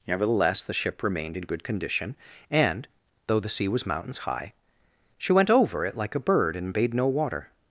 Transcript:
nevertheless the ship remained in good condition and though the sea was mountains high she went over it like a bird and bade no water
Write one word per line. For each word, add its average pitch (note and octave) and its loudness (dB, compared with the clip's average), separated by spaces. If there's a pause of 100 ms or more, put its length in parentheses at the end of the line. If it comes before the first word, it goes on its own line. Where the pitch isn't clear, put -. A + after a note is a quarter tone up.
nevertheless F#2 4
the - -8
ship - -4
remained E2 -2
in F2+ -6
good E2 -6
condition F#2 -4 (340)
and B2+ 0 (400)
though A2 2
the G#2 -4
sea G2 -2
was A#2 -2
mountains E2+ -4
high B1+ -6 (640)
she - -2
went F#3+ 6
over F3+ 4
it F#2+ -6
like G#2+ -4
a C#3+ 0
bird A#2 2
and F2+ -4
bade A#2 0
no B2 0
water C3+ -2 (200)